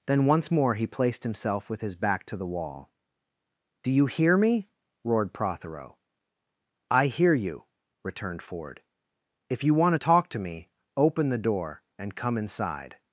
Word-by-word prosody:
Then 140 0 +3
once 150 +2 +3
more 135 -8 +3
he 110 +1 -2
placed 125 -2 -2
himself 105 -3 -4
with 110 -1 -6
his 105 -4 -6
back 100 +1 -1
to 105 - -9
the 95 - -7
wall. 80 -7 -8 0.9
"Do 130 - -1
you 140 +1 +5
hear 165 +6 +4
me?" 220 0 +3 0.4
roared 110 -5 0
Prothero. 75 -5 -7 0.9
"I 130 +2 +5
hear 170 +6 +4
you!" 115 -10 -3 0.4
returned 85 -2 -8
Ford. 80 -7 -12 0.7
"If 130 +2 -4
you 150 +1 +5
want 165 +2 +5
to - - +4
talk 170 +3 +4
to 115 - -5
me, 85 -3 -9 0.3
open 155 0 +3
the 120 -4 -2
door 90 -9 -3
and 100 0 -9
come 120 -1 -2
inside." 105 -2 -6
115 Hz, 165 wpm, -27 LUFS, 95-150 Hz, 0.9 s, you